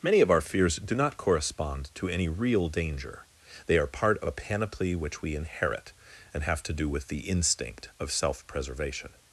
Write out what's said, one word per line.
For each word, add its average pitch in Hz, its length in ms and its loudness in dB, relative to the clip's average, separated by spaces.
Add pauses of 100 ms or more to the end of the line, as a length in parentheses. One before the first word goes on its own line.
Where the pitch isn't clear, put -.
Many 196 180 6
of 95 100 6
our 82 100 8
fears 87 360 2
do 110 180 -2
not 143 220 0
correspond 73 760 0
to 92 160 -4
any 87 180 0
real 95 420 2
danger; 76 580 -4 (400)
they 82 100 6
are 73 80 6
part 107 320 2
of - 120 -2
a 80 40 0
panoply 101 640 -2
which 82 260 -4
we 78 140 -4
inherit, - 580 -4 (420)
and 73 100 -2
have 78 200 -2
to 82 100 -4
do 76 160 0
with 71 180 -4
the 76 120 -4
instinct - 680 -2 (120)
of 71 100 -4
self - 380 -2
preservation. 67 680 -6 (180)